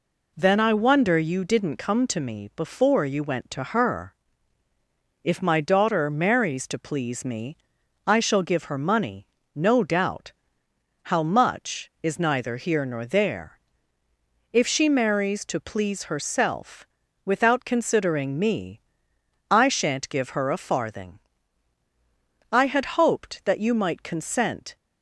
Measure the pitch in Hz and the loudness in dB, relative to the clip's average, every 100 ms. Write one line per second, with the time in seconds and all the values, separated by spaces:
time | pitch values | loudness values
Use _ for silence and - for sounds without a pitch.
0 | _ _ _ - 190 202 220 214 233 285 | _ _ _ 0 4 4 4 4 4 4
1 | 208 165 160 185 180 226 190 127 - 220 | 4 2 2 -2 0 0 0 -4 -2 0
2 | 254 175 127 107 101 - 160 - 269 262 | 0 -2 -4 -8 -10 -8 -10 0 2 4
3 | 143 143 151 127 - - 131 226 240 95 | 0 -2 -2 -4 -6 -10 -2 0 0 -2
4 | 90 _ _ _ _ _ _ _ _ _ | -10 _ _ _ _ _ _ _ _ _
5 | _ _ - 175 180 160 147 190 214 190 | _ _ -4 -2 0 0 2 2 4 2
6 | 147 151 180 247 202 131 - 135 - 143 | 0 0 2 2 0 -4 -6 -10 -6 -4
7 | 120 123 131 110 120 - _ _ _ _ | -4 -6 -6 -6 -8 -12 _ _ _ _
8 | - 220 - 208 175 170 - 139 151 220 | 0 2 2 0 2 -2 -2 -4 0 0
9 | 135 98 _ _ _ 143 185 247 180 165 | -2 -8 _ _ _ -2 2 2 2 0
10 | 170 80 - _ _ _ _ _ _ _ | 0 -4 -14 _ _ _ _ _ _ _
11 | - 175 156 214 233 80 - - - _ | -2 0 2 2 2 0 -10 -12 -14 _
12 | 160 151 165 135 120 120 185 156 135 120 | -6 -2 0 0 -2 -6 -2 -2 -2 -6
13 | 120 190 202 101 80 _ _ _ _ _ | 0 0 0 -4 -12 _ _ _ _ _
14 | _ _ _ _ _ 233 247 - 311 269 | _ _ _ _ _ 0 2 2 2 4
15 | 220 208 202 202 - 160 - 214 208 196 | 2 0 0 -4 -6 -8 -6 -4 -2 -4
16 | - 151 - - 202 90 - - - _ | -6 -6 -4 -2 -2 -2 -12 -20 -20 _
17 | _ _ - 196 233 254 - 240 - 220 | _ _ -4 2 2 2 0 -4 0 0
18 | 190 151 135 139 214 160 90 101 _ _ | 2 -2 -2 -2 -2 -2 -6 -16 _ _
19 | _ _ _ _ _ 214 269 - 160 135 | _ _ _ _ _ 4 4 2 -2 -2
20 | - 135 127 156 135 165 - 147 110 104 | -4 -4 -2 -2 -2 -4 -2 -2 -2 -8
21 | 92 98 _ _ _ _ _ _ _ _ | -14 -16 _ _ _ _ _ _ _ _
22 | _ _ _ _ _ - 269 277 254 - | _ _ _ _ _ 2 2 0 -2 2
23 | 320 156 - - - 185 220 233 185 151 | 4 2 -6 -6 -2 0 0 0 0 -4
24 | - 165 - - 208 101 - - _ _ | -6 -6 -4 -2 -2 -4 -12 -20 _ _